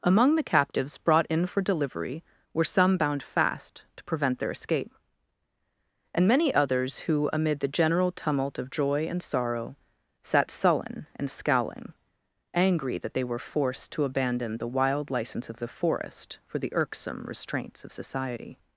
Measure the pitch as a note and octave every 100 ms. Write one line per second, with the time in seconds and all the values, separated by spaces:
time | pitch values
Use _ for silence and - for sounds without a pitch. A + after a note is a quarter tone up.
0 | F#3 F#3+ C4 D#4+ - D#3+ C#3+ - C3+ -
1 | - D#3+ E3 D#3+ F3+ - F#3+ E3 C#3 E2
2 | E2+ D#3 _ _ _ D#3 D#3+ - F#3 F#3
3 | D3 C#3+ - - - D3 - - _ -
4 | - D3+ C#3 B2+ G2 E2 - D3+ - _
5 | _ _ _ _ _ _ _ _ _ _
6 | _ - F#3 C4 E4 - C#3 B2+ B2+ -
7 | - D3+ D3 D#3 D#3 D3 C#3+ - D#3+ E3+
8 | F3+ - - C#3 C#3 - C3 - C#3+ C#3+
9 | D#3+ F3+ - C3+ A#2+ A#2+ A#2 C#3 _ _
10 | _ _ - D3 - - F#3 D3+ - -
11 | - - C#3 - - B2+ A2 - - -
12 | _ _ _ _ _ F3 F#3+ E3+ C3 F2+
13 | A2+ C3 B2+ A#2+ - D3+ C3+ C3 - -
14 | C#3 C3+ B2+ B2 A#2 A2+ A#2+ B2+ C3+ C#3+
15 | C#3+ B2+ A2+ A2+ - A2+ A#2 - C3 -
16 | - - - - _ C#3 C#3 - D#3 -
17 | - - - - - C#3 - - - -
18 | - C3+ C3 A#2+ - - _